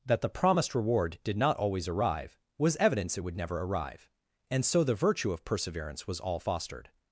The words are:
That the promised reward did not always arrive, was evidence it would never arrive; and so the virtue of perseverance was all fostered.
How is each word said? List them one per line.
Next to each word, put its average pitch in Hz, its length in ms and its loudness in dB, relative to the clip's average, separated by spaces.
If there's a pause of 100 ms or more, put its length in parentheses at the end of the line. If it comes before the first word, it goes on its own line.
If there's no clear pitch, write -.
That 120 160 2
the 120 80 0
promised 180 440 2
reward 107 500 2
did 104 140 -2
not 131 200 2
always 95 300 0
arrive, 87 500 -2 (200)
was 156 200 2
evidence 156 400 2
it 98 40 -4
would 87 160 -6
never 87 240 -4
arrive; 87 480 -4 (420)
and 131 140 0
so 175 180 2
the 131 120 2
virtue 135 380 0
of 85 120 -6
perseverance 80 600 -6
was 90 140 -6
all 87 200 -4
fostered. - 520 -6 (220)